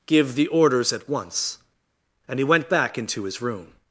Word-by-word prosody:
Give 150 -5 +3
the 145 +1 +2
orders 150 -7 +4
at - - -8
once.'" - - -3 0.7
And 130 0 -5
he - - +1
went 165 +3 +3
back 175 -7 +1
into 110 -2 -5
his 95 +4 -7
room. 105 -10 -7
135 Hz, 185 wpm, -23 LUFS, 120-155 Hz, 0.7 s, orders